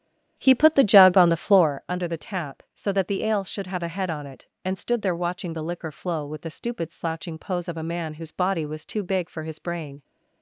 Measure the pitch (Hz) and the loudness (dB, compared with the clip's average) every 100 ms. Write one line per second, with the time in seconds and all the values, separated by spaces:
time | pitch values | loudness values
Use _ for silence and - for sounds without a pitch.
0 | _ _ _ _ - 254 311 294 220 202 | _ _ _ _ 2 6 6 6 6 8
1 | 190 185 170 165 - 196 160 139 - 180 | 8 8 4 2 4 4 4 0 -6 -4
2 | 170 165 - 190 147 - _ - 214 190 | -4 -6 -6 -6 -6 -10 _ -6 -2 -2
3 | 185 196 220 214 190 - 180 180 170 170 | -2 -2 0 -2 -2 -8 -6 -4 -4 -4
4 | 185 151 143 131 - _ 185 190 - 233 | -4 -4 -8 -12 -18 _ -6 -6 -2 -2
5 | 190 170 175 180 175 160 160 175 160 - | 0 -2 -2 -4 -6 -4 -4 -6 -8 -6
6 | 180 165 147 151 160 - 233 240 165 - | -4 -2 -4 -6 -8 -6 -6 -4 -6 -4
7 | 170 160 - 160 - 180 175 160 160 175 | -6 -4 -6 -8 -4 -4 -2 -6 -4 -4
8 | 160 151 160 - 185 180 151 151 - 214 | -6 -8 -10 -2 -2 0 -4 -6 -6 -6
9 | 185 190 170 - 160 156 - 175 147 143 | -2 -2 -2 -8 -8 -6 -6 -6 -6 -12
10 | _ _ _ _ | _ _ _ _